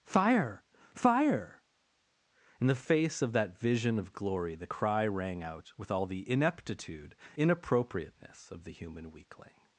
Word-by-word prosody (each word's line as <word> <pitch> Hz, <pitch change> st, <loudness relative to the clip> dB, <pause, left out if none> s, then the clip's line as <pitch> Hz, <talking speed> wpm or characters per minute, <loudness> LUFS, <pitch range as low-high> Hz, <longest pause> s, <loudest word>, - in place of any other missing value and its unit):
"'Fire! 220 Hz, +6 st, +3 dB, 0.3 s
Fire!' 255 Hz, +3 st, +2 dB, 1.0 s
"In 125 Hz, -, +3 dB
the 135 Hz, -, +4 dB
face 155 Hz, +4 st, +1 dB
of 130 Hz, -4 st, 0 dB
that 105 Hz, -6 st, 0 dB
vision 120 Hz, 0 st, +1 dB
of 95 Hz, -2 st, -6 dB
glory 90 Hz, -5 st, -4 dB
the 85 Hz, +2 st, -13 dB
cry 110 Hz, +3 st, 0 dB
rang 95 Hz, -3 st, -4 dB
out 80 Hz, -1 st, -11 dB
with -, -, -12 dB
all 95 Hz, +1 st, 0 dB
the 95 Hz, +3 st, -9 dB
ineptitude 115 Hz, -, -2 dB, 0.2 s
inappropriateness 150 Hz, -6 st, -1 dB
of -, -, -15 dB
the -, -, -13 dB
human 80 Hz, -1 st, -14 dB
weakling. 75 Hz, -1 st, -23 dB
110 Hz, 140 wpm, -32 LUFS, 90-150 Hz, 1.0 s, the